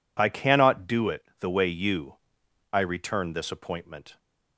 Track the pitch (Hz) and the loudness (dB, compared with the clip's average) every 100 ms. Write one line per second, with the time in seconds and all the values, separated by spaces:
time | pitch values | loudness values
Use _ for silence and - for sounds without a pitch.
0 | _ - 107 - 135 143 131 107 90 117 | _ -2 -2 0 4 6 6 4 -2 -2
1 | 104 78 _ _ 95 92 92 85 101 92 | -2 -4 _ _ -2 2 0 0 -2 -2
2 | 67 - _ _ _ _ _ 101 92 87 | -6 -18 _ _ _ _ _ -2 0 -4
3 | - 107 87 82 - - - 87 82 76 | -4 -4 -2 -6 -8 -10 -8 -10 -10 -18
4 | - - _ _ _ | -18 -20 _ _ _